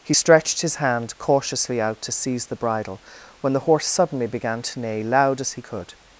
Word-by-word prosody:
He 150 - 0
stretched 160 +2 +6
his 165 -3 0
hand 120 -5 -2
cautiously 135 -4 0
out 110 0 -3
to 125 - -6
seize 125 -1 -2
the - - -9
bridle, 110 -5 -5 0.4
when 135 -1 -1
the 135 - +1
horse 155 +1 +2
suddenly 145 -10 +2
began 115 0 -5
to 125 - -6
neigh 110 -2 -5
loud 135 +3 +2
as 135 - -3
he - - -13
could. - - -12
125 Hz, 205 wpm, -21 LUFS, 115-140 Hz, 0.4 s, stretched